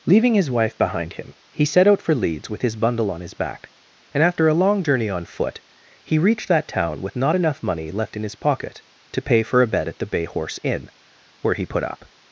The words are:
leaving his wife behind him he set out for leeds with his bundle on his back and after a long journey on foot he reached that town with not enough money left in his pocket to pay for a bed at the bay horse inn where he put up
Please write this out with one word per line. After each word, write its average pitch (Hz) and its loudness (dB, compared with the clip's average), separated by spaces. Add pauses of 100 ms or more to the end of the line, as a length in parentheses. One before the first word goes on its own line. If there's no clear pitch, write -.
leaving 220 4
his 190 2
wife 117 0
behind 87 -2
him - -14 (140)
he 151 0
set 180 4
out 202 4
for 160 0
leeds 87 -2
with 135 -4
his 113 0
bundle 113 0
on 85 -8
his 87 -10
back - -6 (440)
and 147 4
after 165 2
a 156 4
long 190 2
journey 123 0
on 87 -4
foot - -6 (420)
he 160 -2
reached 208 0
that 165 2
town 82 -4
with 95 -6
not 139 0
enough 170 -2
money 82 -4
left 107 -6
in 107 -6
his 104 -8
pocket - -4 (300)
to 127 -4
pay 113 2
for 127 2
a 120 4
bed 85 -2
at 82 -10
the 107 -2
bay 85 -2
horse - -6
inn 92 -4 (500)
where 107 2
he 95 -4
put 80 -4
up - -10 (260)